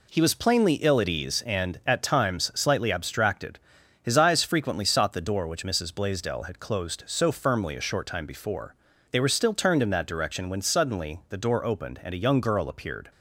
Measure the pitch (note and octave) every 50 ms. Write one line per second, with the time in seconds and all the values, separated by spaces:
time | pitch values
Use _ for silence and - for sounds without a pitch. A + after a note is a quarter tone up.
0 | _ _ - E3 D#3+ D#3+ - - - A#3 A#3+ A#3+ A3 F#3 C#3+ - - D3+ C#3+ B2
1 | G#2 F#2 E2+ D#2 C2+ C2 - - - A#2+ G#2 F#2+ F#2 F#2 F2+ - _ - B2+ A#2
2 | - - D#3 C#3 A2+ F#2+ F2+ F2 - - - - - D3 C#3+ G#2+ A#2+ A2 F2 F2
3 | F2 - - - A2 G#2 F#2+ _ - F2 - - _ _ - - _ _ _ _
4 | _ A#2+ A#2 D3+ D#3 F3 E3+ - - - E3+ D#3+ C3+ C3 E2+ F2+ G2+ - - C3
5 | G#2+ G2+ - F#2 E2+ A2 G#2 G2 F2 E2 E2 F2 - F#2+ F#2+ - F2+ D#2+ - -
6 | G2+ G2+ G2 F2+ - D#2 C2+ A#1+ A#1 - - _ - - A2+ F#2+ F2 D#2+ - -
7 | - - - - E3+ E3 C3+ - - C#3 B2 A2+ G2 D#2 C#2 A#1+ - - - F#2+
8 | - - - F2 D#2 C#2 C#2+ - - G#2+ G2 C#2+ A1 - _ _ _ _ _ _
9 | _ _ - B2 C3+ C3+ - - - A3+ G#3 - - F#3+ F3 D3 A#2+ G#2 G2 F2
10 | D#2+ - E2+ D#2+ D#2 D2+ - - F#2+ F2+ F#2+ G2 G2 - - F3 D#3+ C3+ A2 F2+
11 | D#2+ D2+ D#2 - - _ G#2 F#2+ G#2 A#2 A#2+ A2+ - A#2 A2 - D2 B1 B1+ -
12 | - F2+ F2+ F2+ G2 B2+ C#3 C3 A2+ A2+ G#2+ G2 D#2+ C2+ - - - E2 B1+ G#1
13 | - - _ _